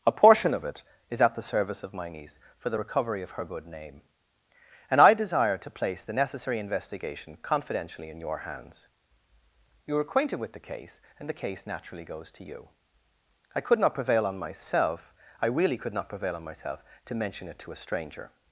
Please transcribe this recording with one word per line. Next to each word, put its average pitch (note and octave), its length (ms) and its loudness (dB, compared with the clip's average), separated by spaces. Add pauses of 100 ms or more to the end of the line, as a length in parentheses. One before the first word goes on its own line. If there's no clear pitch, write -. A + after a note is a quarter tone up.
A - 80 6
portion G#3 440 8
of D#2+ 100 -6
it C#2+ 160 -6 (300)
is A#2+ 100 0
at A#2 140 6
the A2 80 -6
service G2+ 400 0
of G2 100 -14
my F2 160 -8
niece D#2 300 -14 (180)
for - 140 -6
the A2 80 -2
recovery G#2+ 440 -2
of F2+ 100 -10
her F#2 120 -8
good E2+ 220 -10
name; D#2 340 -12 (880)
and C3+ 80 6
I E3+ 140 12
desire D3 460 0
to C3 120 -12
place F#2+ 360 -4
the G#2+ 100 -8
necessary B2+ 460 -2
investigation F2+ 800 -6
confidentially F#2 720 -4
in D#2+ 80 -12
your D#2 200 -6
hands. C#2 500 -14 (1000)
You D3 100 0
are D3 40 2
acquainted G3+ 360 0
with A2+ 160 -6
the E2+ 60 -14
case, - 420 -12 (160)
and D3 100 -10
the D3+ 140 -8
case G2 240 -6
naturally F2 400 -10
goes E2 280 -10
to F#2+ 100 -18
you. D2 260 -14 (840)
I C#3+ 60 0
could A3+ 180 4
not F3 160 4
prevail A#2 320 4
on F#2+ 100 -2
myself E2+ 760 -2 (260)
I A2+ 60 2
really C#3 300 2
could A2 160 -6
not G2+ 160 -4
prevail F#2+ 260 -4
on E2 80 -10
myself D2+ 400 -8 (220)
to A#2+ 100 -6
mention G2+ 320 -4
it E2 100 -12
to - 140 -12
a - 40 -8
stranger. - 540 -8 (220)